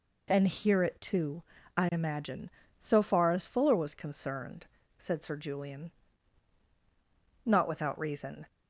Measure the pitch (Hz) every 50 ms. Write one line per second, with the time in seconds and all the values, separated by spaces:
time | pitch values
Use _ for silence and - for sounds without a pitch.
0 | _ _ _ _ _ - 190 196 190 190 - - - 214 202 185 180 - - -
1 | - - - 180 160 147 143 170 - _ - - - - _ - 185 175 170 165
2 | 165 156 147 147 143 - 131 - - - _ - _ _ _ _ - - 240 214
3 | 202 - 202 175 175 170 170 185 - - - 240 285 302 240 180 156 147 - -
4 | - 147 - - - - 135 135 123 139 - 170 - _ _ _ _ _ _ _
5 | - - 175 151 - - 151 151 - 156 143 143 143 143 139 139 160 165 _ _
6 | _ _ _ _ _ _ _ _ _ _ _ _ _ _ _ _ _ _ _ _
7 | _ _ _ _ _ _ _ _ _ 240 214 185 - - 156 - 156 143 139 -
8 | 156 151 143 - - 139 151 151 151 _ _ _ _